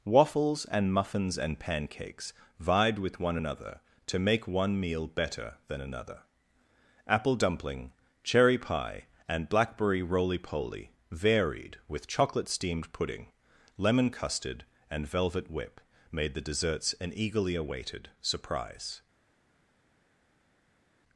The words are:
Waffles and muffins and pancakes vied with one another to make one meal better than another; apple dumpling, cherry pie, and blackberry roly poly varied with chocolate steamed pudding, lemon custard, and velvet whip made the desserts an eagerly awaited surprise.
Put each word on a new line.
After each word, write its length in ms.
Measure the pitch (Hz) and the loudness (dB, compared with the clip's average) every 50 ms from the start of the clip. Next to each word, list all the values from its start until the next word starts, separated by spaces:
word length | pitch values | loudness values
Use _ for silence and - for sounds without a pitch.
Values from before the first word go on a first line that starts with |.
| _ | _
Waffles 600 | 101 110 135 151 151 - 147 151 147 151 147 - | 8 8 8 8 8 4 0 2 2 0 -2 -4
and 260 | - - 104 98 95 | -2 0 2 2 4
muffins 460 | 95 95 98 - - 104 95 92 87 | 4 2 2 2 -2 -2 0 0 -2
and 220 | - 71 80 76 - | -2 -2 -2 -4 -4
pancakes 720 | - - 85 76 73 - - - 98 - - - - - - - - _ _ - | -4 -4 -2 -2 -2 -6 -8 -10 -12 -12 -12 -12 -14 -14 -14 -16 -20 _ _ -4
vied 380 | 82 87 90 101 107 113 110 | 0 2 4 4 4 4 2
with 220 | 101 95 87 - - | 0 -4 -4 -4 -2
one 180 | 90 87 85 | -2 0 0
another 460 | 82 80 73 69 - 52 50 - - _ _ _ _ _ | 0 -2 -4 -6 -6 -8 -14 -14 -14 _ _ _ _ _
to 120 | - - | -2 0
make 300 | 92 92 104 113 113 - | 2 4 4 4 2 0
one 320 | - 90 92 95 98 101 98 | -2 0 2 2 2 2 0
meal 260 | 92 85 80 80 80 | 0 0 -2 -2 -4
better 520 | 78 - - 85 80 - - 57 57 - _ _ | -4 -2 -2 -2 -2 -2 -8 -10 -10 -12 _ _
than 140 | - 76 69 | -8 -8 -6
another; 400 | 67 67 65 60 57 - - - - _ _ _ _ _ _ _ _ _ _ _ _ _ _ _ _ | -6 -8 -8 -8 -10 -12 -14 -16 -18 _ _ _ _ _ _ _ _ _ _ _ _ _ _ _ _
apple 300 | - 107 107 - 135 131 | 0 0 2 2 0 2
dumpling, 560 | 110 107 92 87 78 - 71 67 65 64 64 _ _ _ _ _ _ _ | 4 2 2 2 -2 -4 -6 -6 -6 -10 -14 _ _ _ _ _ _ _
cherry 340 | - - 120 123 123 127 | 2 6 8 8 8 6
pie, 500 | 120 - - 87 73 62 53 50 50 - _ _ _ _ | 4 0 -2 -2 -2 -2 -4 -8 -12 -14 _ _ _ _
and 220 | - 82 82 80 - | -2 -2 -2 0 2
blackberry 520 | 104 107 117 - - - 110 101 95 92 | 4 4 4 2 0 -2 0 2 2 0
roly 360 | 90 82 90 90 90 92 90 | 0 0 2 2 2 2 0
poly 540 | 87 - - - 76 65 58 50 50 52 - _ _ _ _ | -2 -4 -4 -4 -4 -4 -4 -8 -12 -14 -16 _ _ _ _
varied 640 | - 80 95 107 113 110 92 76 62 - - - - - _ | -10 2 2 4 4 4 2 0 -2 -6 -12 -16 -18 -20 _
with 180 | - 78 71 - | -8 -8 -8 -6
chocolate 420 | - - - 139 - - 120 - | -4 0 0 0 2 2 -4 -4
steamed 440 | - - - - 90 85 82 82 - | -4 -4 -4 -2 -2 -2 -2 -4 -8
pudding, 400 | - - - 69 57 50 - - _ _ _ _ _ _ _ - _ | -4 -4 -4 -4 -4 -10 -12 -18 _ _ _ _ _ _ _ -20 _
lemon 360 | - 92 104 120 127 127 120 | 0 2 4 4 4 2 2
custard, 540 | - - - 69 - - - 65 62 62 - _ _ _ _ | 0 -2 -4 -4 -4 -4 -4 -6 -8 -8 -12 _ _ _ _
and 200 | _ 78 76 76 | _ -6 -6 -4
velvet 420 | 73 - 90 92 87 85 92 76 - | -2 0 0 0 2 0 -2 -6 -4
whip 300 | 78 76 55 - _ - _ _ _ _ _ _ | -8 -8 -8 -8 _ -20 _ _ _ _ _ _
made 240 | - 78 76 76 69 | -4 -2 -2 -2 -2
the 120 | 78 71 | -6 -6
desserts 460 | 76 73 - 85 82 78 - - - - - | -4 -4 -2 0 0 0 0 -2 -4 -4 -4
an 120 | 92 87 - | -6 -6 -4
eagerly 400 | 98 110 104 101 110 95 90 87 | -4 -4 0 0 0 0 2 0
awaited 540 | 85 78 69 67 65 65 - - - - - _ _ | -2 -2 -4 -6 -8 -8 -10 -12 -12 -14 -18 _ _
surprise. 800 | - - - - - - 82 65 58 50 - - - - - - _ _ _ _ _ _ _ _ _ _ _ _ _ _ _ _ _ _ _ _ _ _ _ _ _ _ _ _ _ _ _ _ _ _ _ _ _ _ _ _ _ _ _ | -6 -4 -4 -4 -4 -4 -4 -4 -4 -6 -10 -12 -12 -12 -12 -14 _ _ _ _ _ _ _ _ _ _ _ _ _ _ _ _ _ _ _ _ _ _ _ _ _ _ _ _ _ _ _ _ _ _ _ _ _ _ _ _ _ _ _